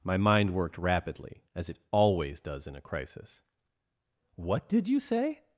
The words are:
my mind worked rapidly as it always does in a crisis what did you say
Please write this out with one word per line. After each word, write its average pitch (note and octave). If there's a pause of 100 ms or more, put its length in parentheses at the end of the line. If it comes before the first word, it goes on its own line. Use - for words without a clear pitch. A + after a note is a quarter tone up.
my F#2
mind G#2
worked E2+
rapidly F2 (100)
as E2+
it E2+ (120)
always F2+
does C#2
in C#2
a C#2+
crisis - (920)
what F2
did G3+
you C4+
say C4+ (160)